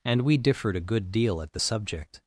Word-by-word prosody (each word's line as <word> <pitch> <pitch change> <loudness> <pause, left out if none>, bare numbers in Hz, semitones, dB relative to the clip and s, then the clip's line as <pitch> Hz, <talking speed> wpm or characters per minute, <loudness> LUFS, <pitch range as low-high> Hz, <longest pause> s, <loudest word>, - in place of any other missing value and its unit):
And 120 0 +2
we 150 +2 +5
differed 120 -6 +1
a 90 - -3
good 95 0 -3
deal 110 -7 +1
at 80 0 -13
the - - -7
subject. 100 -9 -3
110 Hz, 240 wpm, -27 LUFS, 90-120 Hz, -, we